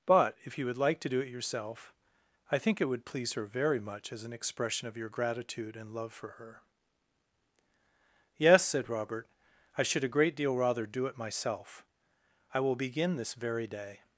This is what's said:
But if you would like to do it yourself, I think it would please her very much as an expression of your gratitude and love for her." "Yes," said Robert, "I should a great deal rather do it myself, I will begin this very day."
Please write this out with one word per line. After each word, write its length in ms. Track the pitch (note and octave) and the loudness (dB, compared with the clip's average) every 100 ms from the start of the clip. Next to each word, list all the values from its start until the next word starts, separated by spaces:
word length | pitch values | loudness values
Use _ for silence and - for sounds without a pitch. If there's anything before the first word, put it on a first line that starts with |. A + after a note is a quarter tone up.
But 320 | - F#3 A2+ - | 8 8 8 0
if 140 | - - | -10 -4
you 80 | |
would 120 | B2 B2 | -2 2
like 220 | C#3 D#3+ | 2 2
to 80 | C#3+ | 0
do 100 | B2+ | 0
it 100 | C3+ | 0
yourself, 640 | B2 - A#2+ G#2+ A#2 - _ _ _ _ _ - | -6 -4 -4 -6 -10 -16 _ _ _ _ _ -2
I 60 | C#3+ | 2
think 240 | A3 G#3 | 2 2
it 40 | |
would 200 | C#3+ B2 | 2 0
please 280 | - C#3 A#2+ | -2 -4 -2
her 120 | - | -4
very 340 | G#2 B2 D3+ C3+ | -4 0 2 2
much 320 | G#2 G#2 - | -2 -8 -10
as 120 | A#2 | -10
an 100 | A2+ | -10
expression 540 | A#2+ - - A2+ - B2 | -6 -6 -2 -2 -2 -6
of 100 | A2 | -8
your 120 | A2+ | -8
gratitude 680 | - A#2+ A#2+ A2+ - A2 | -2 0 -2 -6 -8 -8
and 180 | A2+ A2 | -10 -10
love 200 | A2+ A2+ | -8 -8
for 180 | - A2 | -10 -14
her." 300 | - A2+ A2+ _ _ _ _ _ _ _ _ _ _ _ _ _ _ _ _ _ - | -14 -18 -18 _ _ _ _ _ _ _ _ _ _ _ _ _ _ _ _ _ 4
"Yes," 280 | D#3 F3+ | 8 8
said 240 | - C#3+ A2+ | 6 -2 -2
Robert, 380 | A2+ G#2+ A2+ - _ _ _ _ - | -4 -4 -6 -8 _ _ _ _ -2
"I 60 | |
should 200 | C3 D#3+ | 0 0
a 60 | C3 | 0
great 260 | C3+ D#3+ | 4 4
deal 200 | D3 C#3+ | 4 0
rather 300 | B2+ B2 A#2+ | 2 2 2
do 200 | G#2+ B2 | -2 -2
it 120 | C3 A#2+ | -4 -4
myself, 680 | A2 - B2 G2 - - - _ _ _ _ _ _ | -6 -4 -2 -4 -8 -20 -20 _ _ _ _ _ _
I 60 | C3 | 0
will 160 | C3+ | 0
begin 420 | B2 C3 C3+ F3 D#3+ | 0 -2 0 0 0
this 180 | A2 | -4
very 320 | B2 A#2+ A#2 A2 | -4 -4 -2 -4
day." 340 | G#2 G2+ G2+ _ | -8 -10 -14 _